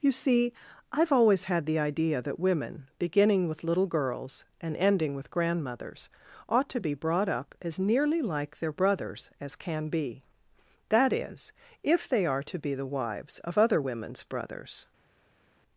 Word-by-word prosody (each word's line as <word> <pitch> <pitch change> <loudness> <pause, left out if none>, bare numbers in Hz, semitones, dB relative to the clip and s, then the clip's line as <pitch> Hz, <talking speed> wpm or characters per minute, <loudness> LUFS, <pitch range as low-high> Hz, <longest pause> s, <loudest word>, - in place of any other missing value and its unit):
You 280 -2 +5
see, 245 -2 +3 0.4
I've 325 +1 +2
always 215 -8 +6
had 170 -5 0
the 155 0 +2
idea 150 -1 0
that 140 +3 -5
women, 170 -5 -1
beginning 195 +1 +4
with 155 0 -6
little 170 +3 +2
girls 135 -6 -3 0.2
and 165 -2 -4
ending 180 -6 +3
with 135 +2 -9
grandmothers, 170 -8 -3 0.4
ought 260 +4 +3
to 245 - -3
be 150 -6 -1
brought 165 +7 0
up - - -4
as 170 0 -5
nearly 280 - +3
like 150 - -3
their 160 -2 -2
brothers 190 +4 0
as 140 +3 -5
can 155 -4 -4
be 145 -5 -3 0.7
that 255 +4 +5
is, 485 - -5 0.3
if 335 +4 +2
they 220 -9 +3
are 135 -3 0
to 180 - -6
be 145 -2 -3
the 135 0 -4
wives 130 -2 -5
of 170 +3 -6
other 215 -5 +6
women's 125 -6 -5
brothers. - - -8
170 Hz, 165 wpm, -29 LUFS, 145-205 Hz, 0.7 s, always